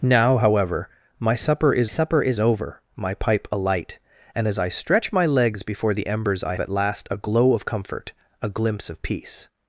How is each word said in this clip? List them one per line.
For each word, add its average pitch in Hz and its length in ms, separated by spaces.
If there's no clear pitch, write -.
Now, 127 380
however, 98 500
my 113 160
supper 147 380
is 117 180
supper 156 360
is 117 180
over, 107 420
my 95 180
pipe 107 380
alight, 95 480
and 110 140
as 101 140
I 90 80
stretch - 440
my 185 140
legs 120 380
before - 280
the 98 140
embers 101 380
I 90 160
at - 100
last 101 400
a 101 80
glow 117 360
of 110 120
comfort, - 460
a 110 100
glimpse 110 400
of - 120
peace. - 460